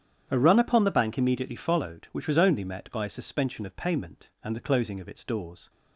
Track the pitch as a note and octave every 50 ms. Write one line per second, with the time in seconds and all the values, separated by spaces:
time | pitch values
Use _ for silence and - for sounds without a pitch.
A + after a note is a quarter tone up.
0 | _ _ _ _ _ _ C#3+ B2 B2+ D#3+ G3 A#3 A#3+ - A#3+ A#3 G#3 G3 E3+ C3
1 | A2+ A2 - - B2 B2+ B2+ B2 B2+ - B2 - - - E3+ E3 G#2 E2 E2 F2
2 | - - - C#3+ - - D3 D3+ F#3 G3 D3+ G#2+ F#2+ F#2 F#2 F#2+ - - - A2+
3 | G#2+ G2+ - - B2+ - - - C3+ B2+ - - G#2 F#2+ _ - - F3+ F3 C3+
4 | - E2+ - _ - _ _ _ - A2 A2+ A#2 - - C#3 B2+ A#2 G#2 G2+ G2
5 | F#2 F#2 F2+ - - - A#2 G#2+ F2+ E2+ F2 - - _ _ _ _ _ _